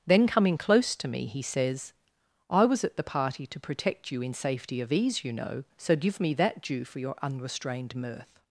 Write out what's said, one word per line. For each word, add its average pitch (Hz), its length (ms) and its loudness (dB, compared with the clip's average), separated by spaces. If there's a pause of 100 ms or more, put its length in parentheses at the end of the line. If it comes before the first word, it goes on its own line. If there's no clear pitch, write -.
Then 202 200 8
coming 190 300 4
close 226 380 4
to - 120 -6
me 123 180 -2
he 131 160 -6
says: 131 520 -2 (560)
"I 190 160 6
was 247 180 2
at - 140 -4
the 160 60 -4
party 135 440 -2
to - 120 -12
protect - 520 -4
you 127 100 -4
in 127 120 -4
safety 131 480 -4
of 117 100 -4
ease, 226 320 0
you 127 80 -4
know, 120 320 -6 (140)
so - 180 2
give 170 240 -2
me 160 160 0
that 170 260 0
due 123 240 -4
for - 140 -12
your 131 220 -6
unrestrained 127 760 -6
mirth." 120 440 -8 (100)